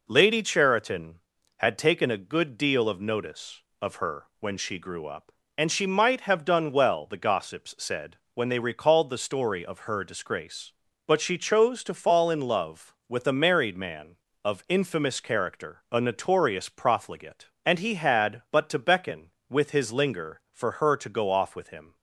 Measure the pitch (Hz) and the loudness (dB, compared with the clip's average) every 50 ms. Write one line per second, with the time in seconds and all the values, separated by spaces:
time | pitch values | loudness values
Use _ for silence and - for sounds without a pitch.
0 | _ - 110 139 185 214 226 226 190 - - 180 147 135 120 107 - - 104 87 | _ 2 4 6 6 6 4 0 -4 0 2 4 4 6 4 2 0 -4 -6 -6
1 | 80 80 82 - _ _ _ _ _ _ _ _ - 113 104 - - 160 170 160 | -6 -12 -18 -20 _ _ _ _ _ _ _ _ -2 -2 -2 2 2 2 2 2
2 | 156 127 113 101 92 _ 147 165 170 147 120 98 147 143 135 127 113 107 98 87 | 0 -2 -2 -4 -6 _ -2 -2 -2 -2 -4 -2 0 2 2 2 2 0 -2 -4
3 | 101 107 110 107 85 80 76 - - - - - _ _ _ _ 104 95 - - | -4 -4 -4 -4 -4 -8 -14 -14 -16 -18 -18 -20 _ _ _ _ -6 -6 -4 -4
4 | 98 85 76 71 - _ _ _ - 104 98 90 - - 101 90 82 95 87 85 | -4 -4 -4 -8 -14 _ _ _ -8 -6 -6 -6 -8 -8 -8 -10 -10 -10 -10 -8
5 | 76 73 71 78 _ _ _ _ _ _ _ - 156 165 - - 202 190 190 196 | -8 -10 -12 -14 _ _ _ _ _ _ _ -2 -2 -2 0 -2 -2 0 2 4
6 | 220 247 262 247 - 196 190 180 147 180 175 165 160 151 127 139 131 113 90 78 | 4 4 2 0 0 0 0 0 2 2 2 2 2 2 2 4 4 4 2 0
7 | 76 _ 104 90 - 110 98 90 - - - 87 _ - - - - - 101 80 | -4 _ -12 -4 0 2 2 2 0 -6 -14 -14 _ -16 -14 -12 -6 -6 -6 -6
8 | 73 80 - _ _ _ _ 120 120 123 123 120 117 120 110 - - 151 160 160 | -6 -12 -18 _ _ _ _ -4 -2 0 0 -2 -2 -4 -6 2 4 6 6 6
9 | 160 135 127 113 - - 143 135 127 110 98 87 85 - 95 - - - 107 101 | 4 0 -4 -8 -6 -6 -4 -2 -2 -2 -2 -4 -6 -10 -14 -12 -6 -6 -4 -4
10 | 92 85 90 - - - 113 90 76 76 - - - - _ _ _ _ _ _ | -4 -8 -12 -16 -8 -6 -6 -6 -6 -10 -16 -16 -16 -18 _ _ _ _ _ _
11 | _ - 156 156 - - 180 165 - - 208 214 220 240 262 220 - - 180 - | _ 2 2 2 2 -4 -4 -4 0 2 4 4 4 4 2 -6 -8 -10 -10 -2
12 | - 202 175 170 165 170 165 151 135 123 113 98 85 80 80 - - - _ _ | 2 4 4 4 4 2 0 -2 0 0 0 0 0 -4 -8 -18 -20 -20 _ _
13 | _ _ 120 123 - 147 131 135 156 175 180 165 127 107 90 92 95 90 80 76 | _ _ -6 -2 0 0 0 2 2 4 4 2 0 -2 -4 -6 -8 -8 -8 -10
14 | 76 80 87 _ _ _ _ _ - 104 101 90 - - 175 196 190 - - 160 | -14 -18 -20 _ _ _ _ _ -4 -4 -4 -4 -4 -2 -2 -2 0 0 -2 -2
15 | 147 131 - - - - 120 104 92 82 - _ - 78 80 _ _ _ 120 120 | -2 -2 -4 -6 -4 -2 -2 0 -2 -2 -6 _ -16 -16 -16 _ _ _ -2 0
16 | 120 123 117 - - - 185 185 165 123 98 - - - _ - - 127 113 101 | 0 0 -4 -4 0 2 2 4 4 2 0 -2 -6 -10 _ 0 2 2 2 2
17 | - - 85 73 - 73 - _ - _ _ _ _ 156 180 165 185 233 214 170 | -2 -10 -16 -16 -16 -20 -20 _ -20 _ _ _ _ 0 0 0 0 -6 -4 0
18 | 156 147 123 110 107 107 104 117 _ _ - 151 151 _ - 139 117 175 180 180 | 2 2 4 4 2 2 -2 -8 _ _ 0 0 0 _ -6 -2 2 2 2 2
19 | 180 - - 78 80 _ _ _ _ _ 120 147 143 - - 143 127 104 113 131 | 2 -10 -12 -12 -14 _ _ _ _ _ 0 0 0 2 0 0 0 0 0 0
20 | 143 139 107 90 80 78 80 _ _ _ _ - 127 113 - - 156 151 143 131 | 0 0 -2 -6 -10 -12 -14 _ _ _ _ -4 -4 -4 -2 0 2 2 2 0
21 | - 113 98 113 107 95 95 95 92 - - 87 80 - - 78 76 80 _ _ | -2 -6 -4 -2 0 2 2 2 0 0 -6 -14 -14 -14 -18 -18 -18 -20 _ _